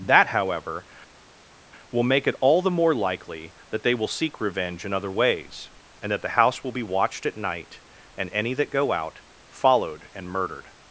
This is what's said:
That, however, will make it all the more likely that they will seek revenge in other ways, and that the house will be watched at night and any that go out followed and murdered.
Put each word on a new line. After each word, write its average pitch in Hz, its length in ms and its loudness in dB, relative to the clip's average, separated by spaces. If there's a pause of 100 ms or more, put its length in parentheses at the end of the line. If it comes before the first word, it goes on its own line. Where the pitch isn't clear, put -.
That, 139 260 6
however, 90 580 -4 (1080)
will 120 100 2
make 131 240 2
it 123 140 0
all 151 200 4
the 180 80 0
more 165 240 2
likely 92 600 -4 (180)
that 107 120 -4
they 123 120 2
will 110 140 -2
seek - 320 -6
revenge 90 440 -4
in 98 80 -4
other 98 180 -2
ways, 101 600 -2 (320)
and 104 80 -4
that 101 100 -2
the - 80 -6
house 120 320 2
will 127 120 -8
be 123 100 -6
watched 95 420 -2
at - 120 -2
night 90 420 -8 (380)
and 95 140 -6
any 107 240 -2
that 139 140 -2
go 139 220 0
out 80 300 -4 (260)
followed 95 680 2
and 92 160 -10
murdered. 90 400 -4 (220)